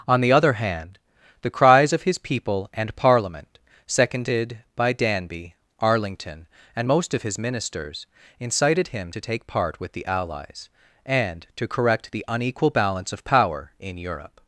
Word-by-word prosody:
On 125 0 +5
the 125 +1 +4
other 145 +1 +7
hand, 95 -4 -6 0.4
the 120 - -4
cries 135 +3 +8
of 165 -1 0
his 185 -1 +1
people 105 -7 -4
and 110 -1 -5
parliament, 100 - +2 0.3
seconded 120 -2 0 0.2
by 120 +1 +1
Danby, 90 -8 -3 0.2
Arlington, 100 -8 -1 0.3
and 120 +2 -3
most 145 +2 +1
of 125 - -3
his 110 -3 -5
ministers, 110 -10 -6 0.3
incited 145 +9 +2
him 95 -8 -9
to 110 - -10
take 115 +1 -6
part - - -3
with - - -10
the - - -10
allies, 90 -6 -6 0.3
and 110 -11 -1
to 115 - -5
correct 120 -3 0
the 110 - -6
unequal 120 +6 0
balance 100 -8 -1
of - - -11
power - - +2
in 95 -2 -11
Europe. 85 -4 -11
115 Hz, 155 wpm, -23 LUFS, 95-125 Hz, 0.4 s, cries